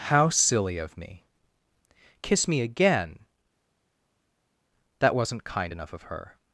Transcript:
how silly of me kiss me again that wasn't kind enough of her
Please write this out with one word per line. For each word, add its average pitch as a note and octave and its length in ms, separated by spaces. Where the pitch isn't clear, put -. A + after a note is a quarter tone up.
how D3 240
silly G2 480
of D#2+ 200
me F2+ 260
kiss - 260
me D3+ 140
again A#2 580
that B2+ 140
wasn't A#2+ 300
kind F2 300
enough E2 220
of E2 100
her - 340